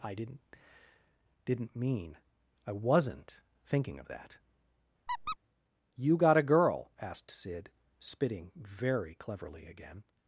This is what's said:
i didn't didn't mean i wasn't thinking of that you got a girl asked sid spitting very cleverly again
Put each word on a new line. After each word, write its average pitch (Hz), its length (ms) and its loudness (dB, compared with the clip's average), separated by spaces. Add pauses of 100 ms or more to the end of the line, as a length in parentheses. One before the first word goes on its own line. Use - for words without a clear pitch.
i 107 100 -6
didn't 113 260 -8 (1040)
didn't 120 300 -2
mean 117 420 -2 (480)
i 110 60 -6
wasn't 117 720 0 (220)
thinking 110 360 -2
of 64 80 -16
that - 320 -14 (1600)
you 147 200 4
got 160 200 8
a 143 140 4
girl 147 500 4
asked - 320 -10
sid 85 380 -8 (280)
spitting 92 560 -2
very 104 600 -2
cleverly 78 500 -10
again 82 400 -18 (240)